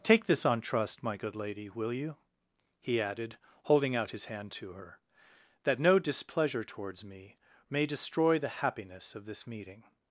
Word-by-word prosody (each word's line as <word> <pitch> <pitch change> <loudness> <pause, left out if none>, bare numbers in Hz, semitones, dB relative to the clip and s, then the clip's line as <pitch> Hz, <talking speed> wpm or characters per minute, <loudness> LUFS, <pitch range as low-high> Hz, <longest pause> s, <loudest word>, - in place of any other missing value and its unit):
Take 225 0 +8
this 170 -8 +4
on 115 -1 +4
trust, 110 -2 -1
my 110 -4 -2
good 110 +1 -6
lady, 105 -1 -7
will 110 +3 -4
you," 145 +4 -5 0.6
he 120 -3 0
added, 110 +2 -5 0.3
holding 140 -4 +5
out 110 -4 -1
his 105 - -4
hand 105 -2 -9
to - - -9
her," - - -16 0.6
that 135 -2 +2
no 180 +5 +8
displeasure 150 -4 0
towards 100 -3 -10
me 95 -1 -17 0.3
may 145 +1 +2
destroy 160 +2 +3
the 140 - -3
happiness 105 -10 -3
of 105 -2 -12
this 105 -1 -5
meeting 105 -2 -12
115 Hz, 170 wpm, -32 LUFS, 105-145 Hz, 0.6 s, Take